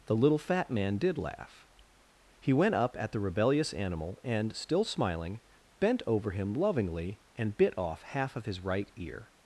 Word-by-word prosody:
The 105 - +2
little 145 +7 +6
fat 180 +4 0
man 100 -4 0
did 180 - +1
laugh. - - -8 0.7
He 135 - +3
went 180 +11 +5
up 120 +2 +1
at 110 - -4
the 115 - -2
rebellious 110 - +2
animal, 90 -2 -5
and, 110 -3 -1
still 170 +7 +1
smiling, 95 - -2 0.4
bent 235 +6 +3
over 105 -2 +1
him 100 +1 -3
lovingly 100 - -1
and 110 -3 -3
bit 190 - +5
off 85 -3 -4
half 135 0 -3
of 120 - -7
his 95 -4 -5
right 95 +1 -3
ear. - - -11
110 Hz, 180 wpm, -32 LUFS, 95-145 Hz, 0.7 s, little